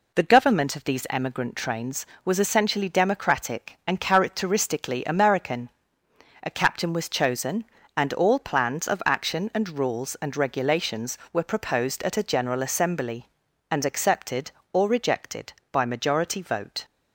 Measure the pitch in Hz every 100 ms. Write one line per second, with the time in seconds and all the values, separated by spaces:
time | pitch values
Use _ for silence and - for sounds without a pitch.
0 | _ - 165 240 277 190 143 147 - 131
1 | - 135 131 127 120 - - 113 123 143
2 | - - - 185 202 220 208 202 196 185
3 | 185 202 - 139 - 117 - - - 185
4 | - 190 185 - 185 214 - 151 - 127
5 | - 170 208 190 - 120 120 _ _ _
6 | _ _ - - - - 180 - 170 165
7 | - - 139 123 131 202 220 _ _ -
8 | 143 - 185 185 - 139 120 143 - 196
9 | - 135 - 160 208 214 202 147 131 113
10 | 131 - 151 139 139 - 131 165 - 110
11 | 120 - - 170 165 214 - 127 127 -
12 | - 214 202 135 123 127 135 - 175 175
13 | 120 117 - _ _ _ _ 151 139 -
14 | 196 180 - 127 147 _ _ 185 202 240
15 | - 117 - - - - _ 139 120 120
16 | 147 147 170 196 180 107 - - - _
17 | _